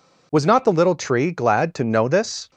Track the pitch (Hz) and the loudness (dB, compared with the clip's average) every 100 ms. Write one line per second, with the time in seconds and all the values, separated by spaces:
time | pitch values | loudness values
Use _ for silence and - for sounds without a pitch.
0 | _ _ _ 151 151 247 254 165 185 170 | _ _ _ -2 2 2 2 2 0 0
1 | - 123 156 175 120 107 165 - 117 110 | -2 0 0 -2 0 0 -2 -4 0 0
2 | 120 180 233 - - | 2 0 -2 -12 -16